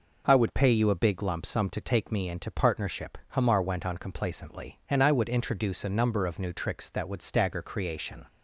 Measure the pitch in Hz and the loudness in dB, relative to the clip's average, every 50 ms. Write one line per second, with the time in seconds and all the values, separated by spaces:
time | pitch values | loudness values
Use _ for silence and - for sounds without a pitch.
0 | _ _ _ _ _ - 139 127 117 107 _ - 143 131 120 110 107 104 98 87 | _ _ _ _ _ 6 6 6 6 4 _ 4 6 6 6 6 4 4 4 4
1 | - 107 95 - 104 95 87 85 80 - - 117 101 95 - 107 - - 127 113 | 2 2 2 2 -2 -2 -2 -2 -4 -2 0 0 0 0 -2 -6 -2 0 0 0
2 | - - 110 101 92 87 85 87 - 110 - - - 123 107 - 104 98 - - | 0 0 -4 -2 -2 -4 -6 -6 -8 -6 -2 2 2 2 2 2 -4 -4 -4 -6
3 | - - - - - _ - 135 123 123 110 98 90 90 92 90 - 92 87 - | -10 -10 -12 -16 -16 _ -2 0 2 4 4 2 2 0 -2 -2 -2 -4 -6 -6
4 | - 95 - - - 92 85 - - 78 - 90 - - - _ _ - 147 135 | -8 -8 -6 -4 -4 -4 -4 -6 -10 -12 -12 -12 -12 -12 -14 _ _ -2 2 2
5 | 135 147 151 127 110 113 123 120 - - 113 90 110 101 90 - - 98 98 110 | 4 4 4 2 0 0 0 -2 0 -2 -4 -2 -2 -2 -2 -2 -4 -2 0 2
6 | 120 127 101 107 95 90 85 - 95 90 87 - - - 87 - - - - 110 | 0 2 2 0 -2 -2 -2 -4 -4 -4 -4 -4 -4 -4 -4 -6 -8 -6 -4 -6
7 | 85 87 101 90 - - - 123 101 92 80 90 - - - 110 95 85 80 78 | -4 -4 -6 -6 -6 0 0 2 0 2 -2 -6 -8 -6 -6 -4 -4 -4 -4 -6
8 | - - 95 - - - _ _ | -8 -8 -10 -12 -16 -20 _ _